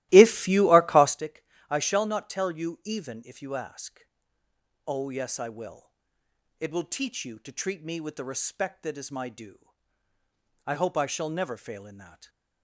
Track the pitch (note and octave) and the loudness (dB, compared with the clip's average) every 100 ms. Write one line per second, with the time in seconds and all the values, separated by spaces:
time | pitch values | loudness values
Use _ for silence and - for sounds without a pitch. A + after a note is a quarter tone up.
0 | _ F#3 A3+ - - G3 F#3+ E3+ E3+ D#3 | _ 10 10 6 0 2 8 8 8 6
1 | C#3+ - D#3 - _ - _ D3 - G3+ | 6 2 -10 -14 _ -20 _ -4 0 -2
2 | G#3+ G#3+ - G3+ F#3+ D#3+ E3 E3+ G3+ A3 | -2 -6 -6 -6 -6 -4 -8 -8 -10 -8
3 | C#3 A2+ B2 - C#3 C3+ G#2+ - - - | -8 -14 -16 -16 -8 -8 -8 -14 -16 -18
4 | _ _ _ _ _ _ _ _ - C3+ | _ _ _ _ _ _ _ _ -8 -6
5 | C#3 C3 B2+ - A#2 A2 G#2+ A2+ _ _ | -6 -8 -8 -8 -8 -10 -16 -16 _ _
6 | _ _ _ _ _ _ D#3 E3+ E3+ - | _ _ _ _ _ _ -6 -6 -6 -8
7 | C4+ - B2+ A2 - - F#3+ G3 D#3 E3+ | -8 -8 -12 -14 -14 -8 -8 -8 -10 -8
8 | D3+ D3+ B2+ C3 - - F#3 - D#3+ C#3+ | -8 -10 -8 -6 -8 -6 -6 -6 -10 -10
9 | C3+ C3+ B2+ G#2+ G#2+ F2+ _ _ _ _ | -10 -8 -10 -12 -18 -20 _ _ _ _
10 | _ _ _ _ _ _ - C#3+ F3+ D#3 | _ _ _ _ _ _ -8 -4 -2 -2
11 | C#3 - D#3 E3 E3 A2+ - G2+ G2+ G2+ | -4 -4 -6 -6 -6 -8 -12 -14 -16 -20
12 | F2+ E2 - _ _ _ | -20 -20 -20 _ _ _